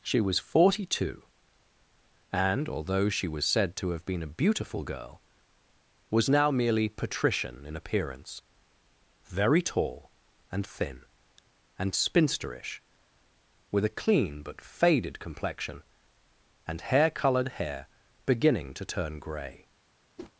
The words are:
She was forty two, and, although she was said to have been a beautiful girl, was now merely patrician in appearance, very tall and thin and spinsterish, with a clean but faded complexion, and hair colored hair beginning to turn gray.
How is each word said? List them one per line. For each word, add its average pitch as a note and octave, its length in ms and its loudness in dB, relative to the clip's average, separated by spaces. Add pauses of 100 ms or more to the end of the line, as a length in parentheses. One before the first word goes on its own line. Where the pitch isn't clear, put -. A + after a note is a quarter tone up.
She - 180 2
was G2 200 2
forty F#3 460 4
two, - 380 -4 (1080)
and, F#2+ 340 2
although F#2+ 420 0
she - 180 -2
was D#2 180 -4
said G2 300 2
to F2+ 160 -2
have E2+ 140 -4
been F2+ 180 -2
a D2+ 140 -10
beautiful D3+ 460 0
girl, C2 380 -10 (880)
was A2+ 200 2
now D3 200 4
merely A#2 400 2
patrician D2 760 -4
in D2+ 100 -8
appearance, D2+ 680 -4 (840)
very G#2+ 340 2
tall C#2 500 -2 (400)
and G2+ 140 -2
thin C2+ 380 -6 (760)
and F#2+ 160 -2
spinsterish, - 880 0 (920)
with G2+ 140 2
a G#2+ 40 0
clean F#2 520 0
but - 180 -12
faded A#2+ 600 2
complexion, D#2+ 640 -8 (840)
and D#2+ 140 -4
hair D3 280 4
colored B2+ 400 0
hair C#2+ 380 -6 (380)
beginning A#2 480 2
to - 120 -8
turn D#2 340 -4
gray. C#2+ 480 -10 (720)